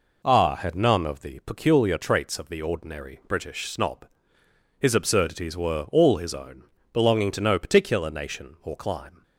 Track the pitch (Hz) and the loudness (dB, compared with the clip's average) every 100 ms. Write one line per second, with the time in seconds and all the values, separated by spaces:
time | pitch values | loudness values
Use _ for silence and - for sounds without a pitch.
0 | _ _ 139 123 85 69 87 85 120 101 | _ _ 4 4 4 0 -6 0 2 2
1 | 78 73 73 67 - - 151 156 107 85 | 0 -6 -12 -14 -14 -2 4 4 4 -2
2 | - 104 - - 82 82 78 85 82 76 | 0 -2 -2 -12 -10 -8 -4 -6 -8 -14
3 | 67 76 _ 92 - - - - 90 64 | -14 -18 _ -6 -4 -10 -10 -2 -2 -4
4 | - _ _ _ _ _ _ _ 139 113 | -20 _ _ _ _ _ _ _ 0 2
5 | - 104 80 - 85 87 85 80 73 151 | 2 2 0 -4 -8 -4 -4 -4 0 4
6 | 165 92 85 69 65 65 _ _ _ 120 | 4 4 -4 -10 -14 -20 _ _ _ 2
7 | 113 110 101 95 107 95 - 202 196 104 | 4 4 0 0 0 0 4 2 4 -4
8 | 78 76 76 - 71 80 - 76 107 85 | -4 -8 -10 -10 -14 -14 -12 -8 -6 -6
9 | 71 _ _ | -8 _ _